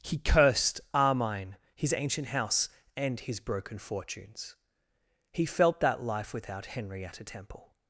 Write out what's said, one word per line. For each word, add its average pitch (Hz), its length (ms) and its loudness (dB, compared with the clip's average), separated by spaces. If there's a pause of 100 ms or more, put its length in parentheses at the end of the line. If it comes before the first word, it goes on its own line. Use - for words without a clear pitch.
He - 140 -4
cursed - 640 6 (120)
Armine, 113 640 2 (180)
his 139 180 -2
ancient 143 360 -4
house, 123 400 0 (260)
and 135 240 -4
his 117 200 -6
broken 104 380 -6
fortunes. 101 800 -10 (760)
He 170 140 0
felt 170 340 4
that 127 220 2
life 107 300 -4
without 98 340 -10
Henrietta 95 580 -10
Temple. - 540 -16 (140)